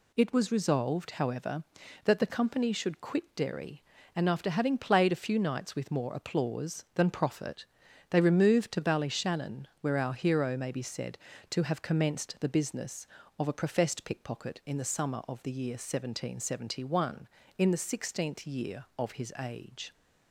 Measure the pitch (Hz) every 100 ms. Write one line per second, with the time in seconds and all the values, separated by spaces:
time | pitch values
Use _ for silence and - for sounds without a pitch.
0 | _ - 233 254 202 226 175 139 123 165
1 | - - 135 123 - 143 - - - -
2 | - 208 202 - 233 262 240 208 185 160
3 | - 294 - - 139 - - 147 _ -
4 | - - 180 170 196 165 247 269 - 190
5 | 185 175 - 220 180 127 - - 135 143
6 | 123 - - 160 120 117 151 - - -
7 | 175 - 147 - - - - _ - -
8 | _ 175 170 175 202 233 220 - 160 156
9 | 143 - 190 165 104 123 139 _ 147 139
10 | 127 127 175 156 135 127 127 131 123 -
11 | 123 - - - - - 147 160 - 160
12 | 156 151 - - 143 156 147 127 127 -
13 | - - - - 147 - 165 - 165 -
14 | - - - 117 127 - - 139 127 -
15 | 143 123 - 123 135 131 123 127 - 135
16 | 123 113 123 123 - 131 117 - 131 175
17 | 143 - - _ - - 185 175 - 240
18 | - - 156 147 156 135 113 98 - -
19 | 120 - 117 - 127 117 - 127 - _
20 | _ _ _